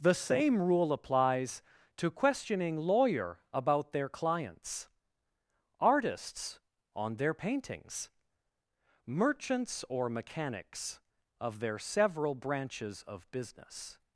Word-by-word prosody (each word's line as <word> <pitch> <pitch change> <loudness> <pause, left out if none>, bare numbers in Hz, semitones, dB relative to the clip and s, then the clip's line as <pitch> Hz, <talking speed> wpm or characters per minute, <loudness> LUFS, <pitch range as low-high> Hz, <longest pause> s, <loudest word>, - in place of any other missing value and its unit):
The 180 +3 +7
same 275 - +4
rule 175 -3 +4
applies 130 -4 +2 0.4
to 170 - +1
questioning 200 - +1
lawyer 175 - +3
about 145 +2 +2
their 140 -2 -1
clients, 165 - -3 0.9
artists - - +2 0.4
on 110 +2 -4
their 155 +3 +1
paintings, 255 - -5 1.0
merchants 255 -4 0
or 125 -1 -1
mechanics 115 - -6 0.4
of 115 -3 -5
their 110 -2 -2
several 155 - +2
branches 130 -6 -5
of 95 -2 -14
business. 125 -4 -10
145 Hz, 100 wpm, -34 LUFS, 120-180 Hz, 1.0 s, The